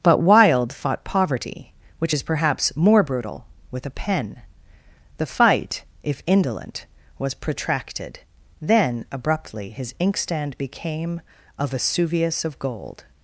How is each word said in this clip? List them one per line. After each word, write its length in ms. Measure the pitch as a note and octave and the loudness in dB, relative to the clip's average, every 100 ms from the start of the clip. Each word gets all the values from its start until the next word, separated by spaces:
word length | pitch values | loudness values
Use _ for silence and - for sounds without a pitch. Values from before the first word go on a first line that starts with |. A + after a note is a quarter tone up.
But 160 | F3 D3+ | 6 6
Wilde 540 | E3+ G#3+ G#3 B2+ B2 | 6 8 8 4 0
fought 300 | - C#3 - | -4 -4 -4
poverty, 680 | - G3 F3+ B2+ - - - - - - | -2 0 0 0 -4 -12 -16 -20 -20 -6
which 160 | E3 | -2
is 100 | D3 | -2
perhaps 480 | - D#3 D#3 C#3 - - | -2 0 0 0 -4 2
more 260 | F3+ A3 | 6 6
brutal, 420 | C#3+ B2+ A2+ C#2+ - - - | 4 -2 -4 -10 -16 -20 -10
with 140 | B2+ | -8
a 60 | C#3 | -6
pen. 460 | - - F3+ A2 A2+ - - - - - - _ - | -6 -2 -2 -2 -10 -20 -20 -20 -20 -20 -20 _ -6
The 100 | D#3 | -6
fight, 560 | - A#3 B2+ - - - - | 4 4 4 -2 -12 -14 -10
if 200 | - C#3 - | -6 -6 2
indolent, 580 | G3 D3+ G#2+ - - - - - - | 2 2 -4 -8 -14 -16 -20 -20 -8
was 160 | C3+ | -6
protracted. 840 | - - D3 - C3+ - - C#2 - _ _ _ _ | -4 -6 -6 -2 -4 -4 -12 -12 -14 _ _ _ _
Then, 460 | D#3 A3 C#3+ A#2+ - | 2 4 4 -2 -6
abruptly, 600 | C3 D3+ D#3 - A2 G2 | -6 -2 -2 -4 -10 -10
his 240 | A2 B2 - | -8 -10 -2
inkstand 580 | F#3+ F#3+ - D#3+ D3 - | -2 0 -4 -4 -4 -6
became 640 | C3+ - E3 D#3 E3 E3+ - _ _ - | -8 -6 -6 -4 -4 -6 -10 _ _ -6
a 100 | C#3+ | -4
Vesuvius 760 | B2+ - - E3+ E3 E3 D#3+ | 0 0 0 0 2 0 -2
of 160 | E3 - | -6 -4
gold. 460 | C3+ A2 B1+ - - _ | -6 -6 -10 -14 -20 _